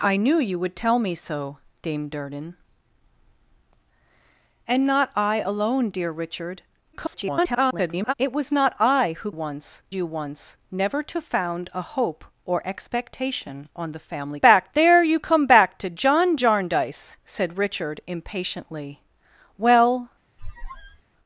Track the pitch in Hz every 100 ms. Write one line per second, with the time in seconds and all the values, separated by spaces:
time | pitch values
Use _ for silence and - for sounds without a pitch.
0 | 202 196 226 330 226 175 180 - 226 240
1 | 208 170 - 147 139 147 _ _ 165 151
2 | 147 147 139 143 160 175 _ _ _ _
3 | _ _ _ _ _ _ _ _ _ _
4 | _ _ _ _ _ _ - 254 269 277
5 | 269 - 208 220 - 208 214 269 226 185
6 | 170 160 165 - 170 185 _ _ _ -
7 | - - 196 143 349 240 262 180 170 175
8 | 220 277 262 262 269 285 269 - 226 277
9 | 185 165 214 160 156 143 - - _ 190
10 | 170 156 147 151 - - _ 185 196 285
11 | 294 330 - 214 175 175 175 185 175 -
12 | 214 151 - _ - 175 - 196 - 240
13 | 240 - 262 254 - 139 147 - 165 156
14 | - 151 143 147 254 202 - 294 330 349
15 | 330 320 - 320 262 240 185 _ - 170
16 | 269 302 359 294 240 214 175 160 127 -
17 | - - - - 180 175 202 - 156 156
18 | - 175 - 202 185 175 - 156 143 147
19 | _ _ _ _ _ - 226 240 240 247
20 | 240 _ _ _ - 932 932 1047 1077 -
21 | _ _